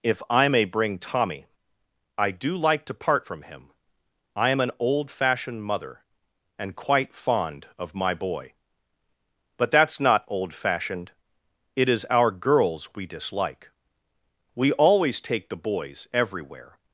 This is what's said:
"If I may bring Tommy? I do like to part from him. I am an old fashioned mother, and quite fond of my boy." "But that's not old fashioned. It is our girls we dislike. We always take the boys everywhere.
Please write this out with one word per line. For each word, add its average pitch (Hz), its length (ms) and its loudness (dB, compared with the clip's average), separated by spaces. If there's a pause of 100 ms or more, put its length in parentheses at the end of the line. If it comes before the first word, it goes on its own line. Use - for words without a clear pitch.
"If 113 260 0
I 127 180 4
may 123 180 4
bring 104 320 -2
Tommy? 87 480 -4 (720)
I 101 140 0
do 131 260 -6
like 156 280 0
to - 80 -10
part - 340 0
from 78 180 -12
him. 69 280 -20 (640)
I 117 140 2
am 135 100 2
an 127 200 0
old 139 320 0
fashioned 123 520 -2
mother, 87 400 -6 (540)
and 98 180 -8
quite 135 380 0
fond 85 540 -2 (100)
of 90 160 -10
my 92 200 0
boy." 80 400 -6 (1040)
"But 123 140 0
that's 156 280 4
not 123 280 4
old 92 260 -4
fashioned. 87 580 -4 (640)
It 127 120 2
is 117 220 0
our 120 220 4
girls 92 640 0
we 98 100 -8
dislike. 87 680 -6 (840)
We 135 160 2
always 165 500 4
take - 280 -4
the 104 60 -4
boys 80 560 -6
everywhere. 80 680 -4 (140)